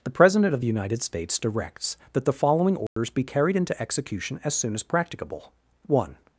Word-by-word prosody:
The 125 +1 -8
President 195 +1 +7
of 130 - -5
the 125 - -3
United 115 +1 -2
States 85 0 -2
directs 115 -2 -4 0.2
that - - 0
the - - +3
following 170 +6 +3
orders 115 +2 -4
be 130 +1 -1
carried 145 +8 +1
into 175 -7 -1
execution 110 +2 -4
as 150 0 0
soon 120 -7 0
as 110 - -3
practicable: 170 0 -4 0.4
one. - - +1
130 Hz, 190 wpm, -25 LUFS, 115-170 Hz, 0.4 s, President